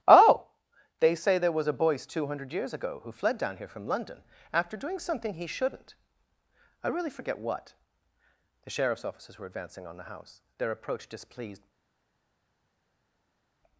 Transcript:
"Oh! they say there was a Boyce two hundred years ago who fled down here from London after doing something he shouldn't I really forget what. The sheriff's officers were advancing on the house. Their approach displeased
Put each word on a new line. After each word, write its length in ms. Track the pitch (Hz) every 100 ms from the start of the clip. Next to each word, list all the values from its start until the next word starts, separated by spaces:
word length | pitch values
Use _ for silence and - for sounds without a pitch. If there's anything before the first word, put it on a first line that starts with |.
| -
"Oh! 400 | 262 440 - - _ _ _ _ _
they 160 | 160
say 220 | - 208 185
there 140 | 175
was 160 | 156 147
a 60 |
Boyce 340 | 131 160 139 -
two 180 | 165
hundred 260 | 143 143 135
years 220 | 170 254
ago 280 | 175 90 71
who 80 | 113
fled 260 | - 202 247
down 200 | 107 95
here 120 | 104
from 180 | 107 104
London 380 | 208 139 - _ - -
after 240 | 160 175 208
doing 200 | 294 381
something 360 | - 294 220
he 120 | 165 170
shouldn't 480 | - 262 - - - _ _ _ _ _ _ _ _
I 60 | 120
really 220 | 330 339
forget 280 | - 139 123
what. 360 | 113 98 - _ _ _ _ _ _ _ _ _
The 80 | -
sheriff's 340 | - 131 113
officers 340 | 104 - - 95
were 80 | 95
advancing 400 | 98 87 - 87
on 120 | 87
the 60 |
house. 360 | 92 92 - - _ _
Their 160 | 117
approach 380 | 107 - 123 -
displeased 540 | 110 - - 110 98 _ _ _ _ _ _ _ _ _ _ _ _ _ _ _ _ _ _ _ _ _